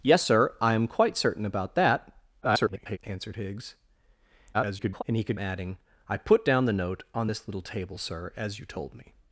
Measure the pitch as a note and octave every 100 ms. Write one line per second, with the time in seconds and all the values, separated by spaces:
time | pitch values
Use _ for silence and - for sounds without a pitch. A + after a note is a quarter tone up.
0 | B2+ E3+ - A2+ C3 - A2+ A2+ A2+ -
1 | A3+ - A#2+ - G#2+ G2 F#2 - E3+ C3
2 | - - _ _ - - G#2+ G2 - F#2+
3 | - F#2 - A2+ G2 G2+ - - _ _
4 | _ _ _ _ - G#2+ G#2 G2 G#2+ F#2+
5 | - A2+ G#2+ G#2 G2 F#2 F#2 - _ _
6 | - G2+ - A3 D3 C3 B2 G2+ F2+ F#2
7 | - A#2 A2 G#2+ - G2 - G#2+ F#2 F2+
8 | - E2 F2 - G#2+ G2+ - - C#2 G#2+
9 | - _ _